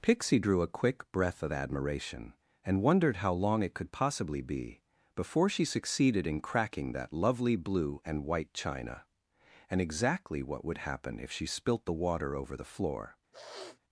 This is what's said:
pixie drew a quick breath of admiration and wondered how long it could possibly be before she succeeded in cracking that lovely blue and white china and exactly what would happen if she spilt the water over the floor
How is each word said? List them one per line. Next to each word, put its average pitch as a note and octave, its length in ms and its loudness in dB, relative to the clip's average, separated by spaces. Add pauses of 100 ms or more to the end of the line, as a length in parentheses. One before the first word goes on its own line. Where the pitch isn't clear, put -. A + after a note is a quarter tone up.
pixie A3+ 380 4
drew F#2+ 240 4
a E2+ 40 2
quick - 440 -2
breath F2+ 320 2
of D2+ 100 -2
admiration C#2 840 -4 (300)
and F#2+ 180 4
wondered D3+ 340 6
how F#2 160 0
long G#2 300 2
it F2+ 120 -2
could F2 160 -8
possibly E2+ 500 -2
be B1+ 400 -6 (360)
before D#3+ 320 2
she F3+ 160 0
succeeded A#2 600 2
in D#2 160 0
cracking D#2 520 -2
that B1+ 200 -6
lovely A#2 440 2
blue E2 480 0
and D2+ 200 -2
white D#2+ 300 -2
china B1 500 -6 (640)
and F#2 120 2
exactly E2+ 600 0
what C2+ 220 -6
would E2 140 -2
happen C2+ 400 -6
if A#1+ 140 -10
she - 140 -4
spilt - 380 -2
the F2 80 -2
water D#2+ 440 0
over C2+ 200 -6
the B1+ 100 -10
floor C#2 520 -4 (760)